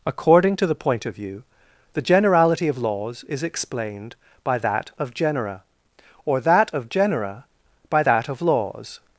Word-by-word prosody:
According 180 +5 +5
to 195 - +1
the 155 -3 -4
point 130 -7 -1
of - - -7
view, 100 +1 -11 0.5
the - - -3
generality 175 -3 +4
of 145 -3 -1
laws 115 0 -5
is 145 +1 -6
explained 115 -8 -6 0.3
by - - 0
that - - -2
of 140 -5 -6
genera, 120 - -3 0.6
or 135 -3 +1
that 175 +8 +4
of 130 -6 -5
genera 125 - -1 0.4
by 155 -1 +3
that 120 -3 +2
of 135 - -7
laws. 170 -1 -2
140 Hz, 155 wpm, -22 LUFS, 115-165 Hz, 0.6 s, According